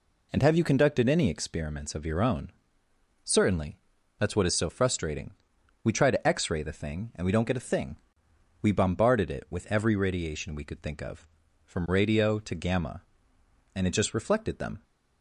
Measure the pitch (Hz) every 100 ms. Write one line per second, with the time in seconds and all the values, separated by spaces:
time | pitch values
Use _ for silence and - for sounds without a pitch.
0 | _ _ _ 95 147 165 160 139 147 135
1 | 120 165 131 - - 85 78 73 71 80
2 | 76 80 120 80 69 _ _ _ _ _
3 | _ _ - 220 156 87 76 - _ _
4 | _ _ 104 107 90 - 85 - 127 -
5 | 82 69 - - _ _ _ _ 113 104
6 | 139 - 151 175 - 78 76 - 76 80
7 | 113 - 90 107 117 127 - 180 67 -
8 | _ _ _ _ _ _ 104 92 92 87
9 | 113 123 80 69 - 87 - 107 113 101
10 | 95 90 82 76 - 76 71 - 80 73
11 | 60 - - _ _ _ _ - 85 95
12 | 104 110 107 107 - 87 87 92 73 -
13 | _ _ _ _ _ _ _ - 185 175
14 | 104 117 - 214 220 - 55 53 _ _
15 | _ _